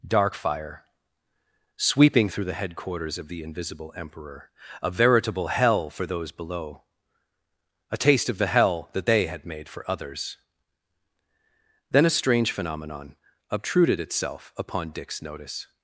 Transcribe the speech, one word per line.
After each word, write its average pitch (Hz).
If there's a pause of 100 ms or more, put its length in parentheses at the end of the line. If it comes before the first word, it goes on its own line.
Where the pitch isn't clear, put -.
Dark 101
fire, 76 (880)
sweeping 135
through 98
the 87
headquarters 85
of 78
the 85
Invisible 78
Emperor, 76 (320)
a 90
veritable 110
hell 98
for 90
those 82
below! 82 (1080)
A 113
taste 135
of 104
the 98
hell 92
that 95
they 107
had 80
made 78
for -
others! 73 (1500)
Then 143
a 165
strange 120
phenomenon 76 (360)
obtruded 107
itself -
upon 82
Dick's -
notice. 76 (160)